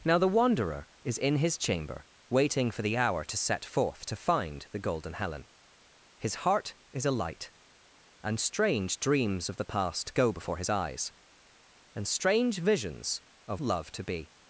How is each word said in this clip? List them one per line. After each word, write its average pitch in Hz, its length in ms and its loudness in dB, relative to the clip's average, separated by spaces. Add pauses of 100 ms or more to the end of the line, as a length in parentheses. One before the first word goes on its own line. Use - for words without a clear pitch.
Now 165 140 6
the 185 160 4
Wanderer 139 540 2 (160)
is 123 160 -2
in 143 160 4
his 156 240 2
chamber, 78 480 -2 (200)
waiting 131 440 2
for - 100 -6
the 107 160 0
hour 104 260 2
to - 140 -6
set - 260 0
forth - 440 -2
to - 80 -6
find 101 560 -2
the 104 80 -6
Golden 85 340 -4
Helen. 78 320 -6 (720)
His - 240 -4
heart - 320 0 (180)
is 131 140 -6
alight, 110 460 -2 (720)
and 107 160 0
strange 135 600 0
dreams 113 480 2
of 95 100 -6
the - 140 -4
past 95 440 -2
go 123 180 4
before - 240 -4
his 90 140 -2
eyes, 82 420 -2 (800)
and 104 140 -6
strange 220 500 2
visions 117 640 -2 (260)
of 101 140 -4
love 95 320 -2
to - 120 -10
be. 85 280 -6 (180)